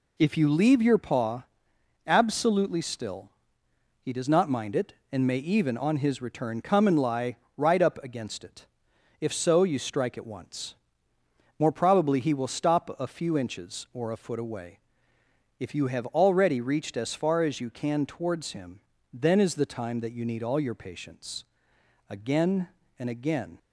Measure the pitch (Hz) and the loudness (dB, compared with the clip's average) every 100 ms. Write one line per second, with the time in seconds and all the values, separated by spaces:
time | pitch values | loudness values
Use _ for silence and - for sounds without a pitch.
0 | _ _ 156 160 151 151 226 269 226 220 | _ _ 0 4 2 4 6 6 6 4
1 | - 135 110 123 - _ _ _ _ _ | 4 0 0 -4 -12 _ _ _ _ _
2 | - 180 226 - 233 202 196 170 - - | 4 4 4 0 2 2 0 -2 -6 -8
3 | 113 92 98 _ _ _ _ _ _ _ | -8 -8 -14 _ _ _ _ _ _ _
4 | - 123 131 160 170 127 107 135 202 _ | -8 -4 2 2 4 -2 0 -4 -4 _
5 | _ 135 127 131 151 220 139 120 143 151 | _ 0 0 0 0 0 0 -2 -2 0
6 | 143 131 123 - 117 113 - 202 208 156 | -2 -2 -8 -8 -6 -6 2 4 4 4
7 | 127 117 123 120 _ - 147 185 165 - | 2 -2 -4 -8 _ 0 2 4 2 0
8 | 131 117 107 - - - _ _ _ _ | -12 -10 -10 -12 -16 -20 _ _ _ _
9 | _ _ 156 - 175 170 190 135 - 147 | _ _ -4 0 4 4 4 0 -4 -4
10 | 123 113 107 98 - - - - _ _ | -4 -6 -14 -16 -14 -14 -14 -16 _ _
11 | _ _ _ _ _ _ 156 - 175 196 | _ _ _ _ _ _ 0 4 4 6
12 | 147 139 151 143 127 - 175 170 - - | 4 0 0 -2 -4 -2 2 2 0 -8
13 | 131 - 170 156 120 - 90 - - 123 | -10 -6 -2 -2 -2 -8 -12 -14 -14 -10
14 | 113 113 - 113 117 107 87 90 _ _ | -8 -8 -8 -8 -8 -10 -12 -20 _ _
15 | _ _ _ _ _ _ 123 147 131 127 | _ _ _ _ _ _ -6 -2 -2 -2
16 | - 156 196 180 190 127 120 151 - 123 | -4 2 4 4 2 0 -2 -4 -4 -6
17 | 113 - 156 165 160 127 120 - 147 147 | -6 -4 -2 0 -2 -4 -10 -6 -2 -2
18 | 139 - 170 170 - 104 90 95 _ _ | -4 -4 -6 -4 -8 -14 -16 -20 _ _
19 | _ 123 151 190 190 - 143 - 117 120 | _ -2 2 4 2 0 -4 -4 -4 -4
20 | 113 120 117 113 113 143 135 107 95 87 | -6 -6 -4 -4 -2 -2 -2 -6 -12 -16
21 | - 82 - - _ _ _ _ _ _ | -16 -16 -14 -14 _ _ _ _ _ _
22 | _ 101 110 147 175 196 180 _ _ _ | _ -10 0 2 2 0 -4 _ _ _
23 | 123 120 135 151 90 82 _ | -8 -4 -2 -2 -6 -14 _